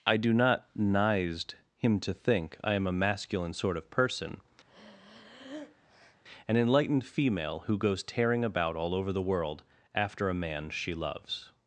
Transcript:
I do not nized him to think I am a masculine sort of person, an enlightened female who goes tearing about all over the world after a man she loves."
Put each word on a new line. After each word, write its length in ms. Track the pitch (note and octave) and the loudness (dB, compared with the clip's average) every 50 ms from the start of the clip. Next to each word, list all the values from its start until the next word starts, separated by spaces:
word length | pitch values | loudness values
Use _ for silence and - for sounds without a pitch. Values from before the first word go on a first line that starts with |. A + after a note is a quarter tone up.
| _ | _
I 140 | A2 A2 | 4 2
do 160 | A2 A2 A#2 A2+ | 4 4 4 4
not 340 | A#2 B2 B2+ B2 - - _ _ | 6 6 4 4 2 -2 _ _
nized 760 | - G#2 G2+ G2 G2 G#2 A2 G#2+ F#2+ F2+ F2 E2 D#2+ - - - - _ _ _ | 0 0 2 4 4 4 4 2 2 0 -2 -4 -6 -8 -10 -12 -18 _ _ _
him 220 | _ - A#2+ G#2+ G2 | _ 2 2 2 2
to 140 | - - F#2 | 0 -4 -6
think 440 | - _ - A#2 F#2 D#2+ D#2+ - - - | -2 _ 2 2 2 0 -4 -10 -6 -2
I 100 | G#2 G#2 | 0 0
am 140 | G2 F#2+ | 2 2
a 40 | F#2 | 0
masculine 600 | F2+ F#2 F#2+ G2+ G2+ G2+ - - G#2 F#2 F2 E2+ E2 | 0 2 2 0 0 -2 -6 -4 -4 -4 -2 -4 -4
sort 240 | - - G2 F2 | -2 -2 -2 -2
of 140 | E2 - _ | -2 -6 _
person, 500 | - - B2+ B2 - - E2 D#2+ - - _ _ _ _ - _ _ - - - - - - - - - - - - - C4+ C4 C#4 D#4 C#4+ - _ _ _ _ _ _ - - _ _ _ - - - - | 0 0 0 0 0 -6 -8 -10 -10 -14 _ _ _ _ -20 _ _ -20 -20 -20 -20 -20 -20 -20 -20 -20 -20 -20 -20 -20 -16 -14 -12 -14 -14 -16 _ _ _ _ _ _ -20 -20 _ _ _ -20 -20 -14 -4
an 100 | - A2 | 0 2
enlightened 500 | A#2 A#2+ A#2 B2+ C#3+ D3 - D3 C3+ A#2+ | 2 4 4 4 2 4 2 0 0 0
female 580 | - - - C#3+ C3 G#2 F2 D#2 D#2 D#2+ D#2+ - | -2 -2 0 2 2 2 0 -2 -4 -6 -6 -2
who 100 | - G#2+ | -2 -2
goes 260 | G2 - G#2 G2 F#2 - | 2 2 0 0 0 -6
tearing 400 | - - A#2+ A#2 A#2 A#2+ A#2+ A#2+ | -6 -2 0 0 2 2 0 -2
about 320 | A2 F2+ F2+ E2+ E2 D#2+ | -2 0 0 0 0 -2
all 180 | D#2+ E2 F2 F2+ | -2 -2 0 0
over 200 | F#2+ F#2+ G2 F#2 | -2 -2 -2 -2
the 80 | F#2+ | -2
world 420 | F#2 F#2+ F#2+ F2+ E2 D2+ D2+ D2 - _ _ _ _ _ - | -2 0 0 0 -2 -4 -6 -10 -14 _ _ _ _ _ -2
after 340 | G#2 G#2 G2+ - - G2+ F#2+ | -2 -2 -2 -2 -2 -2 0
a 60 | F#2 | 0
man 360 | F2+ F2 E2 D2+ D2 D2+ D#2 | -2 -2 -4 -4 -6 -6 -6
she 220 | - - - F2+ E2+ | -8 -6 -6 -6 -4
loves." 600 | D#2+ D#2+ C#2+ - - - - - - - - _ _ _ | -4 -4 -4 -6 -8 -10 -10 -12 -12 -12 -20 _ _ _